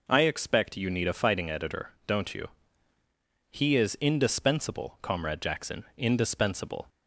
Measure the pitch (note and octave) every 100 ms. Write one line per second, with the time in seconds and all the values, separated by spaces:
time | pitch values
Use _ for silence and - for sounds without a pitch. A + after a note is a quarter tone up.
0 | - C3 D#3+ - - A#2 G2+ - F#2+ F2+
1 | F2+ - A2+ F#2+ E2 D#2 E2 - - _
2 | - G#2 - - - _ _ _ _ _
3 | _ _ _ _ _ - D3 C3+ G#2 -
4 | C#3+ D3+ C3 - C3+ D3+ - - B1+ -
5 | - F2+ D#2 D#2 - D2+ - - - -
6 | A#2+ A#2+ A2+ - G#2 - - - - _